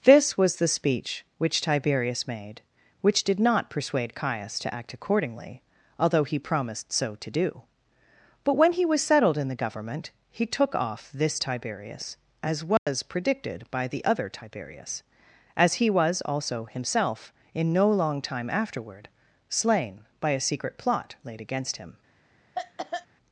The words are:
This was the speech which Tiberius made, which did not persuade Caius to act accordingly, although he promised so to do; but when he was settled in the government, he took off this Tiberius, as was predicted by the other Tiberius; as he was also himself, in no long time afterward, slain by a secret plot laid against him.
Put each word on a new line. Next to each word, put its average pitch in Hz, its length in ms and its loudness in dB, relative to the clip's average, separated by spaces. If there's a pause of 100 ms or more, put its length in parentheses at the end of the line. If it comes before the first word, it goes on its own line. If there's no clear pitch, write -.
This 285 320 10
was 185 200 4
the 170 120 2
speech - 580 -2 (120)
which 160 240 0
Tiberius 135 640 0
made, 107 340 -10 (400)
which 202 220 4
did 196 160 2
not 226 300 2
persuade 127 460 -2
Caius 110 440 -6
to - 140 -4
act - 220 -10
accordingly, 131 680 -4 (380)
although 160 240 4
he 143 160 -2
promised 131 520 -4
so 117 260 -2
to - 120 -12
do; 151 320 -2 (800)
but 277 140 2
when 330 160 6
he 349 100 0
was 311 200 2
settled 233 340 4
in 139 100 -2
the 131 140 -4
government, 113 480 -6 (220)
he 226 160 -2
took 277 260 0
off - 400 -4
this 151 260 0
Tiberius, 110 800 -8 (280)
as 156 180 -2
was 160 400 0
predicted 180 680 -4
by 127 160 -4
the - 160 -6
other 135 240 0
Tiberius; - 760 -12 (540)
as 170 260 2
he 226 80 4
was 180 340 2
also 127 420 -4
himself, 127 680 -4 (200)
in 165 200 0
no 196 180 4
long 156 300 0
time 120 280 -6
afterward, 113 600 -6 (400)
slain 135 540 0 (180)
by 151 100 2
a 135 80 2
secret - 380 -4
plot - 480 -2
laid 113 160 -10
against 131 360 -6
him. 87 200 -16 (1300)